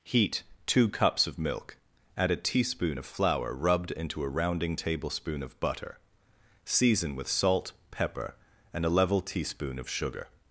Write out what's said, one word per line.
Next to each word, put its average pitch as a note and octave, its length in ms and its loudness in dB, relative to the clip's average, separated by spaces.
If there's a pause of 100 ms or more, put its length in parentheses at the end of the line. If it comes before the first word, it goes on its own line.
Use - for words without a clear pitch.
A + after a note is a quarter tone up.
Heat - 380 2 (240)
two A#2+ 240 4
cups - 380 2
of D2 100 -8
milk, D2 400 -4 (400)
add F#2 140 2
a F2 40 4
teaspoon E2+ 640 -2
of C2+ 80 -8
flour C#2 480 0
rubbed F2 380 2
into D#2 320 -4
a C#2 60 -2
rounding E2+ 480 0
tablespoon D2+ 680 -4
of C2+ 180 -10
butter, - 400 -4 (680)
season F#2 500 2
with C2 120 -6
salt, - 460 0 (160)
pepper, - 480 -4 (360)
and E2+ 120 -2
a E2 60 2
level F#2 300 4
teaspoon D2 580 -6
of B1+ 100 -10
sugar. A1+ 400 -6 (220)